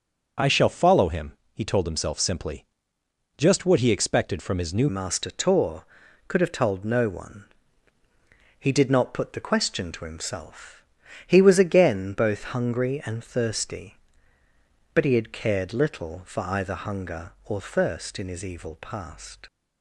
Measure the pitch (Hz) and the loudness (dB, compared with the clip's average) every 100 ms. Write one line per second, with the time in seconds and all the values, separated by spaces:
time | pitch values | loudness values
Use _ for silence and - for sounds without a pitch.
0 | _ _ _ - 139 - 117 - 175 180 | _ _ _ -2 0 4 2 4 4 6
1 | 90 85 73 - _ - 110 104 82 78 | 4 0 -8 -14 _ -10 0 0 0 -4
2 | 82 73 - 85 80 69 _ _ _ _ | -4 -4 -4 -4 -6 -10 _ _ _ _
3 | _ _ _ - 151 - 180 170 120 98 | _ _ _ 2 2 4 2 4 4 0
4 | - 127 - 82 - 92 85 98 117 98 | 0 0 0 -8 -4 -4 -2 0 0 -2
5 | 92 - 92 - 180 190 95 80 _ - | -4 -6 -8 -2 2 2 0 -6 _ -20
6 | - _ _ 185 175 - 113 95 107 120 | -20 _ _ -2 -2 0 0 0 -2 0
7 | 113 82 80 101 - _ _ _ _ _ | 0 -4 -14 -18 -20 _ _ _ _ _
8 | _ _ _ _ _ _ 143 135 127 131 | _ _ _ _ _ _ 0 2 4 4
9 | 117 - 123 - - 220 - - 90 - | 2 -4 -6 -8 -4 -2 -2 -6 -10 -10
10 | 82 80 - 87 80 - - - _ _ | -12 -10 -10 -10 -14 -20 -20 -20 _ _
11 | - - - 180 190 185 175 175 170 98 | -20 -20 6 8 8 8 6 6 6 4
12 | 95 98 110 104 - 123 120 120 127 143 | -4 0 0 0 -4 -2 -2 0 -2 -4
13 | 113 113 - 123 113 - - 92 92 _ | -6 -8 -6 -4 -2 -4 -6 -10 -14 _
14 | _ _ _ _ _ _ _ _ _ - | _ _ _ _ _ _ _ _ _ 0
15 | 147 120 110 - 117 98 92 117 151 - | 4 2 0 -6 -2 -2 -2 -2 -2 -2
16 | 82 85 90 - 92 98 95 90 107 98 | -12 -12 -8 -8 -4 -4 -4 -6 -6 -8
17 | 90 82 90 - - 101 - - 165 80 | -8 -10 -12 -18 -8 -8 -4 -2 -2 -4
18 | - - 92 87 95 85 85 76 - 110 | -12 -10 -10 -8 -10 -10 -14 -14 -10 -10
19 | 78 - - - - _ _ _ | -10 -16 -18 -18 -20 _ _ _